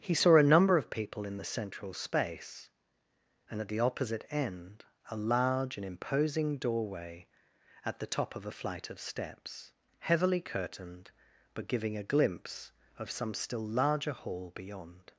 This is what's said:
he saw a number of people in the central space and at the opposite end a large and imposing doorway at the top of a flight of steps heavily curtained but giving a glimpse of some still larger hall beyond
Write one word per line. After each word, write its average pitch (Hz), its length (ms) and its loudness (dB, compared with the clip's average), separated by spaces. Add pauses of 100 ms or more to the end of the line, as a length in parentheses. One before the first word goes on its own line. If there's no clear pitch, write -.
he 170 120 2
saw 170 200 8
a 156 80 10
number 175 340 8
of 135 120 -2
people 107 380 -4
in 101 100 -4
the 95 80 -6
central 101 480 -6
space - 800 -4 (800)
and 107 100 -4
at 104 80 -4
the 107 140 0
opposite 113 500 0
end 101 540 -4 (260)
a 110 60 -4
large 127 580 0
and 101 100 -6
imposing 147 680 -2
doorway 98 720 -4 (560)
at - 160 -4
the 117 60 -4
top - 280 -2
of 101 120 -8
a 104 60 -6
flight - 380 -6
of 98 80 -12
steps - 760 -10 (260)
heavily 180 400 2
curtained 90 720 -8 (420)
but 101 140 -6
giving 107 300 0
a 101 60 -4
glimpse 113 680 0 (260)
of 104 140 -6
some 110 220 -4
still 110 320 -4
larger 139 480 2
hall 90 420 -6
beyond 92 460 -10 (160)